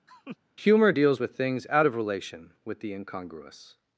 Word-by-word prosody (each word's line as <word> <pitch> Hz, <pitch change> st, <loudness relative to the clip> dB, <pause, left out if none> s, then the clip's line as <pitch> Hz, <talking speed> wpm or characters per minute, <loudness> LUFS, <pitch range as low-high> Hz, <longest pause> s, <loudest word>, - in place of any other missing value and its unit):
Humor 215 Hz, 0 st, +6 dB
deals 140 Hz, -6 st, +2 dB
with 120 Hz, -, -6 dB
things 130 Hz, -2 st, -4 dB
out 150 Hz, +1 st, +4 dB
of 150 Hz, -6 st, 0 dB
relation 95 Hz, -6 st, -8 dB
with 110 Hz, -2 st, -11 dB
the 105 Hz, -3 st, -10 dB
incongruous. 95 Hz, -4 st, -15 dB
115 Hz, 150 wpm, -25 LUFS, 100-145 Hz, -, Humor